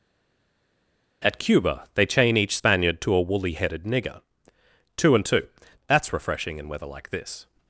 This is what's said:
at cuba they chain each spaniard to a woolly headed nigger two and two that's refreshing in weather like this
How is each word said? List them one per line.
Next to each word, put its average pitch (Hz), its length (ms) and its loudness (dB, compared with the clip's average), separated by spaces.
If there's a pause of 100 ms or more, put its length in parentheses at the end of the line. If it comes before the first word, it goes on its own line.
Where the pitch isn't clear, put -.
(1200)
at - 160 0
cuba 87 560 0
they 101 100 4
chain 117 320 2
each 101 200 0
spaniard 90 480 2
to 104 100 0
a 90 80 4
woolly 92 320 -2
headed 80 320 -6
nigger 120 380 -6 (760)
two 147 180 4
and 104 80 4
two - 260 0 (380)
that's 147 280 0
refreshing 78 440 -6
in 73 80 -12
weather 76 200 -10
like 69 240 -16
this - 340 -10 (240)